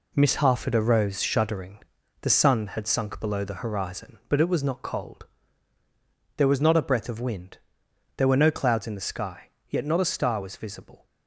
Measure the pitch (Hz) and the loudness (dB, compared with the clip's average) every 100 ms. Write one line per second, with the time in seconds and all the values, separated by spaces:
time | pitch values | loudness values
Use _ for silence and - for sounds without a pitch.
0 | _ - 143 - 143 123 - 117 110 113 | _ 2 2 4 2 2 0 0 4 4
1 | 101 98 - 123 107 98 92 101 - _ | 2 -2 -2 0 0 -4 -10 -16 -20 _
2 | _ _ 131 - - 117 104 - 101 - | _ _ 0 4 4 2 -2 -6 -4 -4
3 | 107 - 107 101 98 92 117 104 92 98 | -4 -6 -4 -2 -4 -4 -4 -4 -4 -8
4 | - - _ 135 175 175 139 127 - 110 | -16 -20 _ 2 2 2 -2 -4 -6 -6
5 | 95 - - _ _ _ _ _ _ _ | -8 -16 -20 _ _ _ _ _ _ _
6 | _ _ _ - 139 135 151 165 - 120 | _ _ _ 0 2 4 4 2 2 -2
7 | - 110 123 98 92 - _ _ _ _ | -2 -6 -6 -6 -10 -20 _ _ _ _
8 | _ - 135 131 156 - 131 113 113 101 | _ 0 4 6 4 4 0 2 -2 -6
9 | - - 101 87 - _ _ 139 143 170 | -8 -6 -8 -8 -20 _ _ -4 0 0
10 | 180 - 131 110 95 - 107 98 - - | 0 0 -2 -2 -6 -10 -10 -10 -18 -20
11 | _ _ | _ _